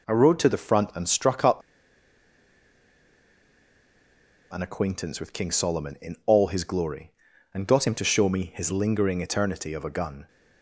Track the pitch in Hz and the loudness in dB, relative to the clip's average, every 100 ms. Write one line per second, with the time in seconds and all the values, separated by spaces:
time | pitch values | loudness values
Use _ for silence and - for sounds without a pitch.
0 | - 117 143 170 135 - - 107 104 82 | 0 6 6 6 2 2 2 2 2 -4
1 | 85 - 135 127 - - - _ _ _ | -2 2 2 4 2 2 -6 _ _ _
2 | _ _ _ _ _ _ _ _ _ _ | _ _ _ _ _ _ _ _ _ _
3 | _ _ _ _ _ _ _ _ _ _ | _ _ _ _ _ _ _ _ _ _
4 | _ _ _ _ _ 87 90 - 98 90 | _ _ _ _ _ -8 -8 -6 -6 -6
5 | 85 - - - 90 - 90 82 73 67 | -8 -10 -12 -8 -4 -2 -2 -4 -6 -12
6 | 82 82 - 107 95 92 85 92 80 69 | -14 -8 4 4 4 -2 -4 -4 -4 -8
7 | - _ _ _ _ 95 95 135 120 110 | -16 _ _ _ _ -10 2 2 2 -2
8 | 98 - 98 95 90 - 90 95 104 107 | 0 2 2 0 -4 -8 -4 -2 0 2
9 | 98 90 85 101 101 95 80 78 78 73 | 0 -2 -4 -2 -2 -4 -6 -6 -6 -6
10 | 82 69 73 _ _ _ | -6 -8 -20 _ _ _